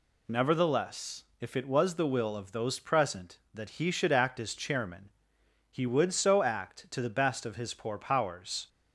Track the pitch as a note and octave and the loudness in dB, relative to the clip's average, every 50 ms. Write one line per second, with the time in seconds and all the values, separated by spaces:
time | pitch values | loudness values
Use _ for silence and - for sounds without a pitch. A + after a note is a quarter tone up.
0 | _ _ _ _ _ - A#2 A#2+ B2+ C#3 E3 D#3+ F3 D#3+ C#3 A#2 G2 F#2 - - | _ _ _ _ _ -4 0 2 4 4 4 4 4 4 2 0 0 -2 -10 -12
1 | - - - - - _ _ _ A#2+ - - C#3 B2 C3+ C3 C#3+ E3+ F#3+ E3 E3+ | -12 -12 -12 -14 -16 _ _ _ -12 -4 -4 -4 -2 2 4 4 4 4 2 0
2 | E3 C#3+ C3 B2 A2+ G#2+ G#2 G#2 G2 F#2+ - A#2 A2+ C3 B2+ - _ - D#3+ D#3+ | 0 2 2 0 0 0 -4 -6 -10 -8 -4 -2 -2 -2 -4 -6 _ 4 4 4
3 | D3 C3 - F#2+ F2+ E2+ - _ _ _ _ A2+ A2 - - - D3+ F3+ F3 - | 4 4 0 -10 -12 -14 -20 _ _ _ _ -10 -10 -10 -6 -4 -2 -2 0 0
4 | F#3+ E3 C#3+ B2 B2 C3 - - A2+ G2+ - - - - C#3+ C3 A2+ F2+ E2+ F2+ | 2 4 4 4 4 2 -2 -6 -8 -8 -8 -10 -6 -2 -2 -2 -2 -4 -8 -14
5 | G2 - _ _ _ _ _ _ _ _ _ _ _ _ _ - B2+ A#2+ A#2+ C#3 | -18 -20 _ _ _ _ _ _ _ _ _ _ _ _ _ -4 -4 0 2 2
6 | E3+ F#3 F#3 - - G3 G3 G3+ D#3 B2 A2 G2+ F#2 - _ - - - - C3+ | 2 2 0 0 4 4 4 6 4 2 0 -2 -8 -10 _ -20 -18 -10 -6 -4
7 | A#2+ A#2+ G#2 C#3 C3+ C3+ B2+ - - A#2 G2+ A#2 A#2+ A2 - - - A2+ G#2 G2+ | -4 -2 0 2 2 2 0 -2 -8 -8 -8 -8 -8 -8 -10 -8 -8 -8 -8 -8
8 | - - C#3 C3 A2+ F#2 E2+ F2+ G2+ - - - - _ _ _ _ _ | -2 0 0 0 0 -2 -6 -10 -10 -10 -8 -10 -10 _ _ _ _ _